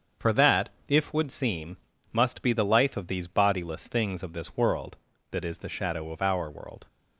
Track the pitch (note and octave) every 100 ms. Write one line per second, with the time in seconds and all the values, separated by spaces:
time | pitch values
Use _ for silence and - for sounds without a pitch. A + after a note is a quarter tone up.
0 | _ _ A2+ A2 C#3+ F#2+ G#2 _ _ D3
1 | - D3+ D3+ - B2+ E2+ D#2 G2+ _ _
2 | _ A2+ B2 - B2+ A2+ G2+ A2 C#3 -
3 | F2+ F#2 E2+ - G2+ F#2 E2+ D#2+ - A#2+
4 | G#2+ F#2 E2+ E2 D#2+ - A#2 D#2 D2+ -
5 | _ _ _ F#2 E2+ E2 F2 - F#2 D#2+
6 | D#2+ D#2+ G2 F#2 D#2 D2+ - - - _
7 | _